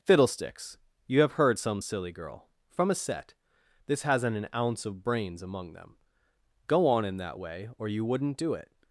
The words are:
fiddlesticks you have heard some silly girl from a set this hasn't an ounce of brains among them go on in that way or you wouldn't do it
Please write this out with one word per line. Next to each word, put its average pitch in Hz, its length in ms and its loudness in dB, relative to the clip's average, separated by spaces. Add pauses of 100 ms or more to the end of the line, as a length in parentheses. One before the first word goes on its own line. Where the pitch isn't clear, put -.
fiddlesticks - 720 4 (280)
you 131 160 4
have 151 120 4
heard 127 260 4
some 104 240 -2
silly 92 320 -6
girl 82 360 -14 (220)
from 185 200 0
a 185 40 2
set - 400 -6 (520)
this 139 160 -2
hasn't 123 340 2
an 104 180 -6
ounce 120 320 -2
of 95 160 -8
brains 98 400 -4
among 92 300 -10
them 85 240 -20 (720)
go 165 180 4
on 117 180 4
in 95 120 -4
that 90 240 -8
way 92 400 -10
or 107 100 -6
you 107 160 -2
wouldn't 135 320 -2
do 160 160 -2
it 80 180 -8 (200)